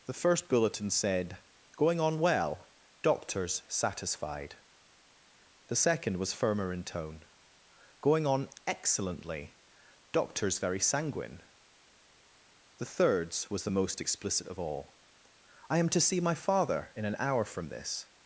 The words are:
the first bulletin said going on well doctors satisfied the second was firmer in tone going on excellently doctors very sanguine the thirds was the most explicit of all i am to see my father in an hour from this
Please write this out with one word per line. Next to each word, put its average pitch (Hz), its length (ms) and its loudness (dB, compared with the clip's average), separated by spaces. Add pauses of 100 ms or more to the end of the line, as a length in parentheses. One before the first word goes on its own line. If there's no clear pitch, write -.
the 127 80 -6
first - 360 2
bulletin 107 400 4
said 92 500 0 (380)
going 170 220 4
on 160 200 2
well 113 500 2 (320)
doctors - 680 0
satisfied 76 920 -4 (1080)
the - 80 -4
second 117 420 0
was 92 160 -2
firmer 104 400 0
in 90 100 -6
tone 80 420 -8 (760)
going 156 240 4
on 135 240 0 (160)
excellently 85 920 -4 (540)
doctors - 480 0
very 95 200 -2
sanguine 98 640 -2 (1300)
the - 80 -6
thirds 95 680 0
was 98 140 -4
the 104 60 0
most 95 320 0
explicit - 480 -4
of 90 100 -8
all 76 400 -6 (720)
i 160 80 4
am 170 100 4
to 170 120 4
see 180 200 2
my 170 140 2
father 160 600 0
in 107 100 -4
an 104 140 0
hour 131 260 0
from 87 240 -6
this - 400 -10 (180)